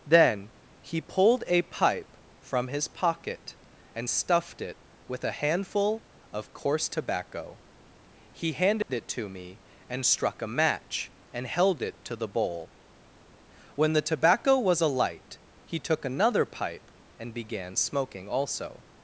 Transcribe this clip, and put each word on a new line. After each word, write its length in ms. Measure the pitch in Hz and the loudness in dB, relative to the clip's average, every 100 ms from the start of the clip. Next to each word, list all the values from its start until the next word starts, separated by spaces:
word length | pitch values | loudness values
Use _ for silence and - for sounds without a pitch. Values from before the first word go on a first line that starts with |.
Then 460 | - 170 147 104 101 - - - | 6 8 8 4 -10 -20 -20 -20
he 220 | - 165 | -6 -6
pulled 420 | - - 202 240 - | -2 4 4 4 2
a 160 | 175 | 0
pipe 540 | - - 156 95 - - - - | 0 2 2 2 -8 -20 -20 -20
from 280 | - 127 123 | -2 -2 0
his 200 | 143 - | -4 -6
pocket 680 | - 175 165 - 92 - - - - - | 0 0 0 -6 -8 -10 -20 -20 -20 -12
and 160 | 117 120 | -8 -4
stuffed 540 | - - 170 - - | -4 2 0 0 -10
it 200 | 92 - - - - | -10 -10 -20 -20 -8
with 160 | 127 | -4
a 100 | 113 | -4
handful 760 | 104 147 175 196 208 202 220 - - - | -2 0 0 0 0 0 -2 -8 -20 -8
of 220 | 107 - | -8 -8
coarse 340 | - 143 156 - | -4 -2 0 -2
tobacco. 760 | - 120 92 90 87 85 - - - - - - - - | -4 -2 -4 -4 -10 -10 -14 -20 -20 -20 -20 -20 -20 -20
He 220 | - 165 | -6 -4
handed 400 | 127 185 220 - | 2 2 2 -2
it 140 | 123 - | -4 -4
to 180 | - 104 | -6 -6
me 340 | 95 90 95 - - - | -8 -12 -16 -20 -20 -8
and 180 | 127 | -2
struck 360 | 127 - 117 - | 0 2 0 -2
a 60 | 107 | -4
match 640 | 123 160 104 - - - - - | 0 0 0 -6 -8 -8 -14 -12
and 140 | 120 127 | -8 -4
held 340 | 170 196 151 | 2 2 2
it 220 | 101 - | -4 -6
to 100 | - | -10
the 120 | 113 110 | -4 -2
bowl. 460 | 113 101 85 82 - - - - - - - - - - | 0 -2 -4 -10 -16 -20 -20 -20 -20 -20 -20 -20 -20 -12
When 180 | - 156 | 0 2
the 80 | 156 | 2
tobacco 560 | - 147 160 190 277 269 | 0 4 4 4 4 4
was 240 | 208 170 | 4 2
alight 580 | 160 131 101 85 - - - - | 2 2 0 -2 -16 -20 -20 -20
he 140 | - 165 | -8 -8
took 240 | - 156 | -2 -2
another 420 | 131 135 220 214 | 0 0 2 2
pipe 460 | 139 - 92 85 - - - - | 0 -2 -6 -6 -16 -20 -20 -12
and 140 | 117 | -8
began 420 | 117 110 107 92 | -8 -6 -6 -4
smoking 520 | 95 - 139 131 95 98 | -4 -2 -2 -4 -8 -4
also. 580 | 123 143 - 82 - - - | -2 -2 -4 -8 -10 -20 -20